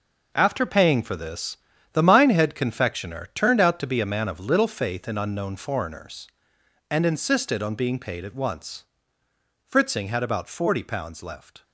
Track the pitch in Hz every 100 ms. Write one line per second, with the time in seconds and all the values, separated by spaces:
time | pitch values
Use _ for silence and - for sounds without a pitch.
0 | _ _ _ - 196 - 254 208 175 131
1 | 107 90 80 87 - - _ _ _ 156
2 | 170 220 285 175 156 - 123 - 123 -
3 | - 82 - - 220 240 175 170 131 123
4 | 101 104 107 82 98 175 226 - 113 90
5 | - 107 104 101 98 98 - 139 85 78
6 | - - - _ _ _ _ _ _ 151
7 | 170 156 - 269 - 107 107 107 123 127
8 | - 87 95 131 131 78 - - _ _
9 | _ _ _ _ _ _ _ 262 269 113
10 | 98 120 120 104 - - 170 160 - 104
11 | 82 82 85 73 _ - _